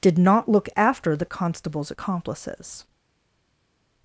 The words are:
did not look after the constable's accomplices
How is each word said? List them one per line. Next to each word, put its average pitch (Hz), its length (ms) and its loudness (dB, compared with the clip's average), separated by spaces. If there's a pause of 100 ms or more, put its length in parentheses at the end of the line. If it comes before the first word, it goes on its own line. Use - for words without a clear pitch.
did 170 160 4
not 190 320 4
look 208 260 2
after 208 400 0
the 151 120 -6
constable's 156 640 -6
accomplices - 960 -10 (1200)